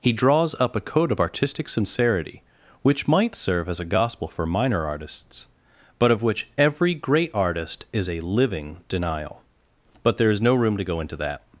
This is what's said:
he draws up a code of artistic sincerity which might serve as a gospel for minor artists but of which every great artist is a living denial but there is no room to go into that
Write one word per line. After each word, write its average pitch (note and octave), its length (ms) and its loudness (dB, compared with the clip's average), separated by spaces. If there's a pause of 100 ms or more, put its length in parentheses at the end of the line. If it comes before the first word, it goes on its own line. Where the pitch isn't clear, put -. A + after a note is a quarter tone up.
he B2 120 2
draws D3 460 2
up B2 160 0
a G#2 60 0
code D#3 300 0
of - 80 0
artistic - 500 -2
sincerity G2+ 720 0 (400)
which C#3+ 260 2
might G3+ 280 2
serve F2 340 -2
as F2 100 -2
a F2 60 -4
gospel A2+ 420 0
for E2 200 -6
minor G2 400 0
artists - 580 -8 (540)
but A#2+ 100 6
of A2 140 2
which A2 340 -2
every D3+ 380 2
great D#3 360 0
artist F2 640 -2
is F#2+ 160 -2
a E2+ 120 -4
living F2 640 -2
denial D#2+ 560 -4 (580)
but A#2 160 2
there A2+ 140 4
is G#2 100 0
no A#2+ 140 4
room A2 220 2
to G2+ 60 -4
go E2+ 160 -4
into D#2+ 180 -6
that D2 260 -6 (160)